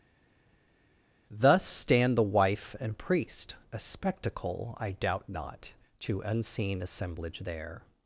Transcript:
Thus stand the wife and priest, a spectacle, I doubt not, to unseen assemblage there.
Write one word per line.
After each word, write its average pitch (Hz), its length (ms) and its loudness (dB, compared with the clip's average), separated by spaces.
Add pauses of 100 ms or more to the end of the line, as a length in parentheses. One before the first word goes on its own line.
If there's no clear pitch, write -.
(1300)
Thus 135 360 6
stand 123 520 4
the 117 60 6
wife 101 560 2
and 110 180 -4
priest, - 600 -4 (160)
a 117 80 -6
spectacle, 113 960 -2
I 104 140 -4
doubt 95 360 -2
not, - 440 -10 (280)
to 98 200 -2
unseen 101 600 -2
assemblage 85 600 -4
there. 80 420 -8 (220)